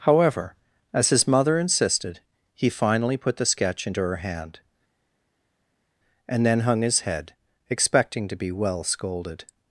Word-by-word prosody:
However, 150 Hz, -, +3 dB, 0.4 s
as -, -, +4 dB
his 130 Hz, -1 st, +5 dB
mother 135 Hz, +5 st, +3 dB
insisted, 170 Hz, -, +1 dB, 0.3 s
he 125 Hz, -2 st, 0 dB
finally 115 Hz, +4 st, 0 dB
put 125 Hz, -1 st, -3 dB
the 125 Hz, -, -3 dB
sketch 95 Hz, -6 st, 0 dB
into 100 Hz, 0 st, -4 dB
her 90 Hz, 0 st, -3 dB
hand, 80 Hz, -3 st, -10 dB, 1.7 s
and 120 Hz, -2 st, 0 dB
then 115 Hz, 0 st, +3 dB
hung 115 Hz, -1 st, +1 dB
his 115 Hz, 0 st, +3 dB
head, -, -, -7 dB, 0.4 s
expecting 105 Hz, -4 st, +2 dB
to -, -, -8 dB
be 95 Hz, -1 st, -6 dB
well 95 Hz, -3 st, -4 dB
scolded. 90 Hz, -2 st, -5 dB
110 Hz, 140 wpm, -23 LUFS, 90-125 Hz, 1.7 s, his